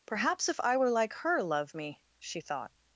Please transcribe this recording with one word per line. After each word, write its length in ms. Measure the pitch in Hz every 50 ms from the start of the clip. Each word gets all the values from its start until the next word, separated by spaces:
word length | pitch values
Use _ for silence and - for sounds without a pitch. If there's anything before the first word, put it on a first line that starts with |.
| _
"Perhaps 420 | - 220 208 220 302 359 - - -
if 100 | 311 -
I 180 | - 240 254
were 120 | 262 262 247
like 240 | 240 226 220 214 -
her, 300 | - - 330 349 311 196
love 320 | 170 151 147 147 147 -
me," 280 | 160 151 151 143 _ _ _ _
she 240 | _ - - - 170
thought. 300 | - - 147 131 113 - _ _ _ _ _